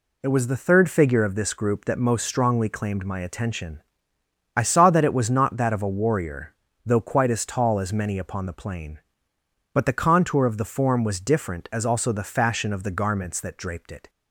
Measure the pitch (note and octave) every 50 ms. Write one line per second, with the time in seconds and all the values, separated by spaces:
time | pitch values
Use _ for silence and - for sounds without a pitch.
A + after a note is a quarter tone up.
0 | _ _ _ _ - C#3 C3+ C3+ B2 A#2+ C3+ A#2+ - - F3 F#3 F#3 D#3 - -
1 | D3+ C3 B2 A2+ G#2+ G2+ F#2+ G#2+ G2+ - - - A2 G#2 G#2 G2 _ - G2+ -
2 | B2 A#2+ A#2+ A2 - - - C3+ B2 B2 A#2+ A#2 A2 G#2+ - - A2+ G#2 G2+ G2
3 | F#2 G2 F#2+ F#2 F2+ F2 - - A#2+ A#2 A2 - F#2 E2 D#2 D#2 _ _ _ _
4 | _ _ _ _ _ _ _ _ _ _ _ A#2+ A#2 - - F3 E3+ F#3 E3 E3
5 | D3+ C3+ F#2 B2+ A#2 A2 B2+ C3+ C3+ - - A#2+ A#2+ A2+ A2 F#2+ G#2 G2 G2 G2
6 | G#2+ A2+ A2+ G2 E2+ D#2 C#2+ C2+ D2 - _ _ _ _ _ _ _ A2 A#2+ A2+
7 | - - - C#3+ C3 B2 A#2 G#2 - - - B2+ A#2+ A#2 G#2+ G2+ F#2+ F2+ G#2 G#2+
8 | G#2 G#2 G2 F#2+ F#2 - - G2 F#2 F2+ E2 - - G#2+ F#2 E2+ D#2 D2 D#2 -
9 | _ _ _ _ _ _ _ _ _ _ _ _ _ _ _ C#3+ A#2 - B2+ -
10 | - E3 E3 F3+ F3 - - C#3+ C3 A#2+ G#2+ G#2 G#2+ - - - C3+ C3 B2+ B2
11 | A2+ G#2+ G2 F2+ F#2+ B2 D3 D3+ - - F2+ E2+ - - - A#2 G#2+ A#2+ A#2+ A#2
12 | - B2+ G#2+ G2+ G2 - - - A#2 A#2 A2 - - G#2+ G#2 F#2 G2 G#2+ F2 E2+
13 | G2+ G#2 G#2 G2 F2+ F2 - - - F#2 - - - F#2 E2+ E2 _ - D#2 C2
14 | - - _ _ _ _